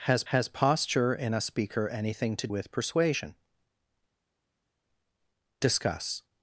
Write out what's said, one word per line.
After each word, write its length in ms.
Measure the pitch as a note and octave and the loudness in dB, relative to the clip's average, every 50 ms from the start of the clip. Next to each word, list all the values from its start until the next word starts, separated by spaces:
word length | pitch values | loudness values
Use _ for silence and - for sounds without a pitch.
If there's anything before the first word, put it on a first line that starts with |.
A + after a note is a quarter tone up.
| - | 4
Has 180 | - C3 B2 - - | 4 2 2 2 2
has 180 | - B2+ A#2+ | 2 2 2
posture 640 | - - - C#3 C3+ D3+ E3 - - - C3+ B2 B2 B2 | 0 0 2 4 4 4 2 0 0 2 2 2 2 0
in 220 | - A#2+ A2+ A2+ | 0 0 0 0
a 40 | A2+ | 0
speaker 480 | - - _ A#2+ G#2+ - - A#2 G#2+ | -2 -2 _ -2 -4 -2 -2 -2 -2
anything 480 | - A#2+ A2 G#2 A2 G#2+ - A#2+ A2+ G#2+ | -2 -2 -2 -2 -4 -2 -2 -2 -2 -2
to 100 | - - | -4 -4
with 240 | A2 G#2 G2+ F#2+ - | -4 -4 -6 -6 -4
persuasion? 640 | - - A#2 - - E3 E3 E3 C#3+ - - D2+ - _ _ _ _ _ _ _ _ _ _ _ _ _ _ _ _ _ _ _ _ _ _ _ _ _ _ _ _ _ _ _ _ _ _ _ _ _ _ _ _ _ _ _ _ _ | -4 -4 -4 0 0 2 2 2 0 -2 -6 -10 -14 _ _ _ _ _ _ _ _ _ _ _ _ _ _ _ _ _ _ _ _ _ _ _ _ _ _ _ _ _ _ _ _ _ _ _ _ _ _ _ _ _ _ _ _ _
Discuss. 640 | - B2+ - - - G2+ D#2+ - - - - - _ _ _ _ | 0 0 0 2 -2 -2 -4 -2 -8 -10 -10 -10 _ _ _ _